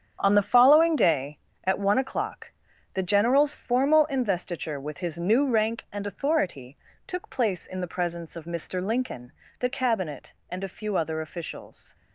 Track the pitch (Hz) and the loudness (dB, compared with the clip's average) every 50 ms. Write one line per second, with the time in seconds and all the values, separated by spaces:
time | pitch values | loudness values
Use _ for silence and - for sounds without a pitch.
0 | _ _ _ - - 196 208 208 196 - - 247 247 269 302 311 330 339 330 254 | _ _ _ -2 0 2 2 2 2 4 6 6 8 8 8 6 6 4 4 4
1 | 208 170 156 135 135 143 151 _ _ _ _ _ - - - - 202 196 208 254 | 4 2 2 0 -4 -8 -12 _ _ _ _ _ -4 -2 -2 0 0 2 2 2
2 | 262 - - 175 131 98 85 _ - - _ _ _ _ _ _ _ _ _ - | 0 0 -2 -2 -2 -2 -4 _ -20 -20 _ _ _ _ _ _ _ _ _ -4
3 | 185 - 202 202 214 240 262 277 294 277 - - - - 240 247 269 285 311 311 | -2 2 2 2 4 4 4 4 2 2 -2 -8 -4 0 0 2 4 4 4 4
4 | 294 - 269 262 240 208 185 175 - - 180 156 - 170 147 139 135 151 151 - | 4 2 0 -2 0 0 0 -2 -2 -6 -6 -6 -4 -6 -6 -4 -4 -6 -6 -4
5 | 185 170 151 170 170 185 220 262 285 269 240 220 214 220 226 - - _ - 208 | -4 -4 -4 -2 0 2 2 2 2 2 2 0 0 0 -4 -8 -10 _ -8 -6
6 | 196 208 - _ - 285 330 302 202 175 - 139 123 123 147 _ _ - _ _ | -6 -6 -6 _ -2 0 2 2 0 -2 -4 -12 -14 -14 -16 _ _ -20 _ _
7 | _ - - 359 - _ - - 240 214 185 170 - - 185 185 185 165 - - | _ -8 -8 -8 -8 _ -2 0 0 0 0 -2 -6 -6 -6 -6 -6 -6 -2 -2
8 | 175 175 170 170 165 - - 170 156 170 170 165 - - - 180 185 196 226 254 | -2 -2 -2 -6 -8 -8 -10 -10 -6 -4 -4 -4 -4 -4 -4 -4 -2 0 0 0
9 | 247 - 156 120 123 123 _ _ _ - _ _ - 247 - - 262 247 226 196 | -2 -2 -6 -10 -10 -16 _ _ _ -20 _ _ -4 -4 -2 0 0 0 0 0
10 | 180 156 143 - - - _ _ _ _ 180 185 190 185 - - 214 214 202 175 | -2 -4 -6 -8 -12 -18 _ _ _ _ -6 -6 -6 -6 -8 -6 -4 -2 0 0
11 | 160 156 160 160 156 - - 175 156 - 156 131 104 107 - - - - - _ | 0 0 -2 -4 -4 -4 -6 -8 -6 -6 -8 -10 -12 -12 -12 -12 -12 -12 -16 _
12 | _ _ | _ _